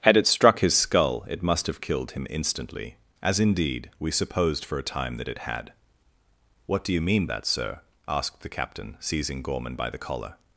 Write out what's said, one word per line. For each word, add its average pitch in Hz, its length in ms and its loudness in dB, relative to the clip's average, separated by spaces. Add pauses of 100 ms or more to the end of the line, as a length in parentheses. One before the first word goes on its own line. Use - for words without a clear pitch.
Had 107 160 8
it 104 80 6
struck - 340 6
his 87 140 4
skull 69 540 2
it 80 160 -6
must 85 240 0
have 80 120 -6
killed 65 320 -4
him 67 180 -8
instantly, 62 680 -6 (240)
as 98 180 0
indeed 85 580 2
we 80 120 -2
supposed 82 540 0
for 73 140 -6
a 69 40 -6
time 64 360 -6
that 62 100 -6
it - 120 -8
had. 57 340 -8 (920)
"What 98 200 -2
do 95 100 0
you 82 80 2
mean 95 240 2
that, 57 200 -6
sir?" 55 360 -4 (260)
asked - 360 -4
the 78 60 -10
captain, - 520 -8
seizing 69 420 -4
Gorman 64 320 -6
by 58 140 -4
the 60 100 -10
collar. 58 380 -8 (200)